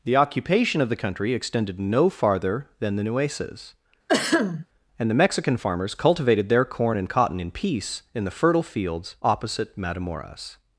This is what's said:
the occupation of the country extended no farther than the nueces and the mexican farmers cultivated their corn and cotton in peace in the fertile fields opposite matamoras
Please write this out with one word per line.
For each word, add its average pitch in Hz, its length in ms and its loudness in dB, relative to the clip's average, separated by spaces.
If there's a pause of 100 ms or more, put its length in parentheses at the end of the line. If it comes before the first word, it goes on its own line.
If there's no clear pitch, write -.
the 120 120 2
occupation 165 640 2
of 123 80 2
the 117 60 0
country 104 400 -2
extended 107 440 -2
no 113 300 4
farther 101 580 0 (120)
than 104 160 -2
the 101 80 -2
nueces - 720 -4 (1200)
and 113 140 0
the 110 40 2
mexican 151 420 2
farmers 92 380 -2
cultivated 120 540 4
their 120 160 4
corn 113 320 -2
and 92 140 -2
cotton 90 300 0
in 87 100 -6
peace - 540 -6 (100)
in 110 100 -4
the 98 80 -4
fertile 165 300 2
fields 87 600 -6
opposite 110 540 -2
matamoras 87 800 -8 (200)